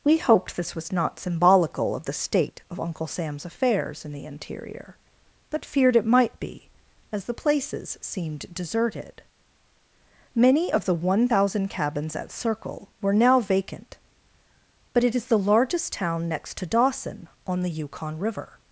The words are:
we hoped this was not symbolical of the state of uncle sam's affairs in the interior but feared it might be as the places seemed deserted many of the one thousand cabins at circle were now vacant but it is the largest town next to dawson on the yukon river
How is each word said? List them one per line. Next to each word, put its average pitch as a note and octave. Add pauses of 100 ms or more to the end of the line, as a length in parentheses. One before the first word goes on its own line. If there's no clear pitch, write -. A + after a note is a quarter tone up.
we D#4
hoped -
this -
was -
not F3
symbolical E3+
of D#3
the C#3
state -
of F3
uncle E3
sam's D3+
affairs G3+
in D3
the C#3+
interior - (540)
but D4+
feared B3+
it A#3
might B3
be - (420)
as G3+
the A#3
places -
seemed D#3
deserted F3+ (1120)
many C4+
of F#3+
the F3+
one F#3
thousand G3+
cabins D3+
at -
circle - (120)
were G3
now B3
vacant - (960)
but A#3+
it B3
is A#3+
the A3
largest A3
town E3+
next -
to F3
dawson A#3+ (200)
on F3+
the F3+
yukon D#3
river G3 (120)